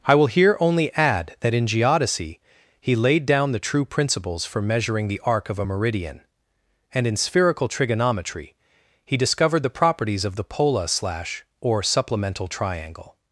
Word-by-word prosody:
I 140 - +7
will 150 0 +6
here 190 +6 +5
only 170 -2 +2
add 125 - +1
that 120 -1 0
in 120 0 +1
geodesy 115 - +1 0.4
he 125 - 0
laid 135 +7 +3
down 140 -1 +3
the 115 - -2
true 145 +7 -1
principles 100 - -2
for 110 - -5
measuring 110 0 -1
the 100 0 -5
arc 115 -3 -1
of 105 -2 -5
a 100 - -2
meridian, 100 -3 -4 0.7
and 130 -1 +1
in 110 -3 -1
spherical 170 - +2
trigonometry 120 -2 -2 0.5
he 135 - -1
discovered 160 +4 +2
the 135 - 0
properties 115 - 0
of 100 -2 -5
the - - -5
pola/ 135 - -1
slash 85 -1 -3 0.2
or 110 -4 0
supplemental 100 -5 -1
triangle. 85 -6 -8
115 Hz, 160 wpm, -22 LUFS, 100-140 Hz, 0.7 s, I